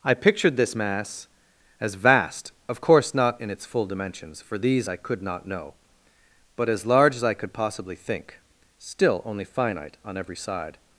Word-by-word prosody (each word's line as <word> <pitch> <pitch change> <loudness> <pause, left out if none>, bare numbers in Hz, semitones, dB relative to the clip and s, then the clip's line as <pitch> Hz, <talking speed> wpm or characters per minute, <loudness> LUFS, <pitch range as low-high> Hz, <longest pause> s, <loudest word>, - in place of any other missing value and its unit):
I - - +5
pictured 205 - +4
this 120 -2 +1
mass 105 -1 -4 0.5
as 110 -3 -3
vast 95 - +4 0.2
of - - -6
course 155 -5 +6
not 120 -2 +2
in 105 -3 -7
its 100 - -9
full 105 - -2
dimensions, 95 -5 -9
for 105 - -8
these 125 -2 +1
I 90 -1 -5
could 95 - -6
not 95 -1 -7
know 95 -2 -9 0.8
but 120 -1 -1
as 110 -1 -1
large 135 +3 +7
as 120 - -4
I 115 -3 +2
could - - -10
possibly 110 -5 -5
think, - - -8 0.4
still - - +1
only 105 -3 -7
finite - - -4
on 95 - -10
every 90 -2 -8
side. - - -7
105 Hz, 180 wpm, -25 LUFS, 95-120 Hz, 0.8 s, large